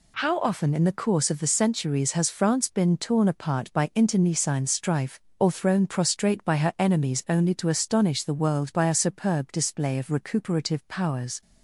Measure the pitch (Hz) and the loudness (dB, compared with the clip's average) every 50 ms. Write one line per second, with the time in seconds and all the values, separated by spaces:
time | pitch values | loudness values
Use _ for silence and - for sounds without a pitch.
0 | _ _ - - - 302 349 - - 240 185 - 170 143 151 156 165 185 185 - | _ _ -10 -4 -2 -2 0 0 0 -2 -2 0 -2 0 2 2 2 0 0 -2
1 | - 233 196 156 - - 160 147 160 147 - - 220 226 226 - - 156 143 139 | -2 0 0 2 0 0 -2 -2 -2 -2 0 2 0 0 0 -2 -4 -2 -2 0
2 | 139 - - 170 160 - - - 196 208 240 262 - - _ 202 180 175 175 - | -2 -2 -2 -2 -2 -2 0 0 2 2 2 0 -2 -2 _ 0 2 2 2 0
3 | - - 233 226 214 190 165 _ - 156 139 127 123 - _ 160 147 - _ 220 | 0 0 2 2 2 2 0 _ -2 -2 -2 -2 -2 -2 _ -2 -2 0 _ 2
4 | 226 214 - 190 175 175 165 - - 156 139 135 135 135 - - - 190 170 147 | 2 2 4 2 2 2 2 0 -2 0 0 -2 -2 -2 -4 -4 -2 -2 0 0
5 | 131 131 - - _ - - _ - 185 - - - 185 190 196 196 - - - | -2 -4 -8 -14 _ -20 -2 _ 0 0 0 0 0 2 2 2 2 0 0 0
6 | 175 - - - - 202 208 - _ - 160 147 151 170 - - 185 190 185 160 | 0 0 0 0 0 -2 -2 0 _ 0 0 2 2 0 0 0 2 2 2 2
7 | 143 135 131 127 - - 170 170 175 180 180 - - 165 160 - - - 220 220 | 2 0 -2 -4 -2 0 2 2 2 2 0 0 0 -2 0 0 -2 0 2 2
8 | 214 175 139 - - - 147 147 156 156 151 143 143 139 - 175 165 165 160 - | 2 2 0 -2 -2 -4 -2 0 0 0 0 0 -2 -2 0 0 0 2 2 0
9 | - 175 - - - 202 175 147 135 - - 165 147 - - - 147 139 131 131 | 0 -2 -4 -2 -2 0 0 0 -2 -4 -4 -4 -4 -4 -4 -4 -2 -2 -2 -4
10 | 131 - 147 135 _ - - 220 - - 175 160 143 - 160 147 _ _ - 190 | -2 -2 -4 -4 _ -2 -4 -2 -2 0 -2 -2 0 -2 -4 -4 _ _ -6 -4
11 | 185 160 135 127 123 123 - - _ _ _ _ | -2 -2 -2 -2 -4 -6 -8 -12 _ _ _ _